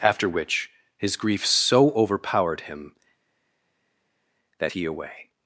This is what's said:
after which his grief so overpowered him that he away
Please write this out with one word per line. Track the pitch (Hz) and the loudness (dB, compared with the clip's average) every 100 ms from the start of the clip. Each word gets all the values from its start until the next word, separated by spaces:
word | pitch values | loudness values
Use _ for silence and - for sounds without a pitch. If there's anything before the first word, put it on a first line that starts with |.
after | 110 101 101 | 2 2 0
which | 82 76 - - _ _ _ | 0 -2 -6 -6 _ _ _
his | 101 | -4
grief | - 110 101 | -2 -2 0
so | - - - 123 143 | 0 2 4 6 6
overpowered | 113 104 98 - 107 87 78 | 4 2 0 0 0 0 -4
him | - 76 73 _ _ _ _ _ _ _ _ _ _ _ _ _ _ _ _ _ | -10 -14 -16 _ _ _ _ _ _ _ _ _ _ _ _ _ _ _ _ _
that | 76 | -4
he | 92 | -2
away | 82 78 71 - - _ | -4 -6 -10 -14 -20 _